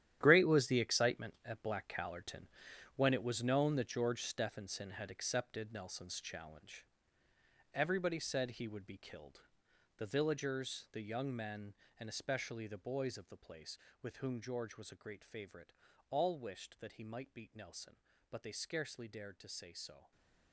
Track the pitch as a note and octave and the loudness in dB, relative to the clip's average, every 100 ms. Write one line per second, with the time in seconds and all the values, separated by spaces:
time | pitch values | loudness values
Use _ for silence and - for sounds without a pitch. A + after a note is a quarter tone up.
0 | _ _ C#3+ F3 F3 D#3 A#2+ B2 - - | _ _ 10 12 10 6 6 2 4 4
1 | A#2+ B2+ A2+ - A#2 A2 A2 G2+ - - | 4 2 -8 -10 -10 -6 -2 -2 -4 -4
2 | F2 F2 - - G2 - - - - - | -4 -6 -8 -12 -14 -18 -18 -16 -12 4
3 | C3+ B2+ A#2 A2+ A#2+ C#3 D3 D3 A2+ B2 | 6 6 2 0 4 6 6 4 0 2
4 | A#2+ A#2+ - - G#2+ - G2 - G2+ G#2 | 2 2 -4 -2 -2 -4 -8 -6 -6 -6
5 | G2 F#2+ - B2 - A2+ A2 A2 F#2 - | -8 -6 0 0 0 -8 -6 -6 -8 -10
6 | F2+ - - E2 D#2+ D#2 - - - _ | -8 -8 -6 -8 -10 -14 -16 -18 -18 _
7 | _ _ _ _ _ _ _ C#3 D3+ F#3+ | _ _ _ _ _ _ _ 0 2 2
8 | F3 D#3+ - C3+ B2+ A#2+ A2+ G#2 G2 G2 | 2 0 0 0 0 -2 -4 -6 -10 -14
9 | - D#2+ D2 - - _ _ _ _ _ | -12 -14 -14 -18 -20 _ _ _ _ _
10 | G#2 C3+ D#3 C#3+ C#3+ C3 B2+ - - A2 | 0 4 4 2 0 -2 -4 -8 -8 -8
11 | G#2 A#2 C#3 A#2+ G#2+ G#2 G#2 - - _ | -2 -2 0 -2 -4 -4 -8 -14 -20 _
12 | A2 - - C3 - A#2 A2 G#2 B2+ C3+ | -8 -6 -2 -2 -2 -6 -6 -6 -4 -2
13 | C3 A2 F#2+ G2 - D#2+ D2+ - - _ | -2 -4 -14 -18 -16 -14 -12 -14 -16 _
14 | B2 - C3+ B2 A#2+ B2 A2+ - G2+ - | -10 -4 -4 -4 -2 -4 -4 -8 -14 -12
15 | G#2+ G2+ - A2+ G2 E2+ D#2+ _ - - | -10 -12 -10 -8 -8 -12 -18 _ -20 -20
16 | _ C#3 F3+ D#3+ A2+ F#2 - - A2 - | _ 2 2 2 -6 -8 -12 -10 -10 -8
17 | A2 A#2 C3+ - A2 G#2+ F2+ - - - | -8 -8 -10 -14 -14 -14 -12 -12 -14 -16
18 | _ _ _ A#2 A2+ - - E3 D3 - | _ _ _ -10 -8 -8 -4 -4 -4 -8
19 | A#2 A2 G2+ F#2+ G2+ - F2+ E2 - C#2+ | -10 -8 -10 -12 -10 -10 -10 -12 -12 -14
20 | C#2 _ _ _ _ | -20 _ _ _ _